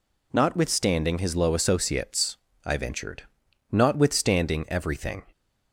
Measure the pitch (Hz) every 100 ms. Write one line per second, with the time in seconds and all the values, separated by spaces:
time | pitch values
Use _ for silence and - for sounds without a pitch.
0 | _ _ _ 113 156 175 156 - 104 85
1 | 78 85 95 85 82 80 - 92 - 67
2 | - - - - _ _ - 73 123 -
3 | - - - _ _ _ _ 101 127 151
4 | 143 - - 92 80 78 - 87 82 71
5 | 113 98 - _ _ _ _